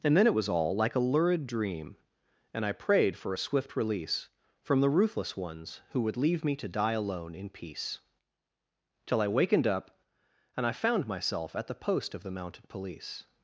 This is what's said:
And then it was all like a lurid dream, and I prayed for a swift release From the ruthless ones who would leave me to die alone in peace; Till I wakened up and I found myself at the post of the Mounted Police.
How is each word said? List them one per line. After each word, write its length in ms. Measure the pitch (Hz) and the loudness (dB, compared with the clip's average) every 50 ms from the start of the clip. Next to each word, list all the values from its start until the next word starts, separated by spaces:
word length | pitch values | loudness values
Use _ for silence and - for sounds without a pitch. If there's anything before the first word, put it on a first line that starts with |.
| - | 4
And 140 | 147 147 | 6 6
then 100 | 180 220 | 6 6
it 60 | 240 156 | 6 4
was 160 | 110 98 98 | 2 2 2
all 260 | 92 85 80 80 95 | 2 2 2 2 2
like 200 | 107 110 113 - | 2 0 2 2
a 40 | 127 | 2
lurid 460 | 123 123 131 156 170 175 180 165 143 | 2 4 2 2 4 2 2 0 -2
dream, 520 | 120 123 113 107 98 90 80 76 71 - _ _ _ _ _ _ _ _ _ _ _ - | -4 -2 -2 -2 -2 -2 -4 -8 -10 -12 _ _ _ _ _ _ _ _ _ _ _ -6
and 120 | 117 110 | -2 -2
I 60 | 104 | -2
prayed 440 | 101 - - - 202 190 120 98 90 | -2 -2 2 4 6 6 6 4 2
for 180 | - - 101 | 0 -4 -4
a 60 | 95 | -4
swift 380 | - - - - 135 - - - | -4 -2 0 0 0 0 0 -2
release 540 | 135 113 110 107 92 80 - - - - - _ _ _ _ _ _ | -2 0 0 0 -2 -2 -4 -6 -8 -8 -14 _ _ _ _ _ _
From 200 | _ - 143 131 | _ 2 4 4
the 80 | 139 139 | 4 4
ruthless 460 | 143 170 220 214 - 107 92 - - | 4 4 2 2 0 -4 -4 -4 -6
ones 460 | 95 92 85 80 82 82 - - - _ _ | -6 -6 -6 -8 -10 -12 -14 -16 -18 _ _
who 120 | - 131 | -2 0
would 160 | 113 110 101 | 0 0 0
leave 260 | 120 135 160 175 156 - | 0 0 0 0 0 0
me 120 | 147 143 | -2 -2
to 100 | 135 - | -2 -6
die 260 | 95 87 104 104 110 113 | -4 -2 0 0 0 0
alone 420 | 110 104 101 95 87 85 82 82 | 0 -2 -2 -4 -4 -6 -8 -8
in 140 | 87 98 98 | -10 -10 -10
peace; 500 | - - - 82 73 - - - - - _ _ _ _ _ _ _ _ _ _ _ _ _ _ _ _ _ _ _ _ _ | -10 -12 -12 -12 -10 -10 -10 -10 -10 -12 _ _ _ _ _ _ _ _ _ _ _ _ _ _ _ _ _ _ _ _ _
Till 160 | - 127 113 | -2 0 2
I 60 | 107 | 2
wakened 400 | 104 104 127 160 180 214 175 117 | 2 2 2 4 4 4 4 4
up 320 | 113 95 95 - - _ _ _ _ _ _ _ _ _ _ _ _ _ | 2 0 0 -4 -10 _ _ _ _ _ _ _ _ _ _ _ _ _
and 100 | - 123 | -2 -2
I 60 | 117 | -2
found 360 | 110 - - 226 247 202 131 | -2 0 0 0 0 0 0
myself 480 | 107 101 90 - - 104 85 82 - - | -2 -4 -4 -4 -4 -4 -4 -6 -6 -6
at 120 | 101 113 | -8 -6
the 60 | - 127 | -6 -10
post 400 | _ - - 196 151 - - - | _ -2 -2 -2 -2 -2 -4 -10
of 100 | 87 92 | -10 -8
the 80 | 95 | -8
Mounted 360 | 92 92 90 87 - - - | -8 -6 -8 -8 -10 -14 -20
Police. 580 | _ - 101 95 95 82 - - - - - - _ _ _ | _ -10 -8 -8 -8 -10 -10 -12 -14 -14 -16 -18 _ _ _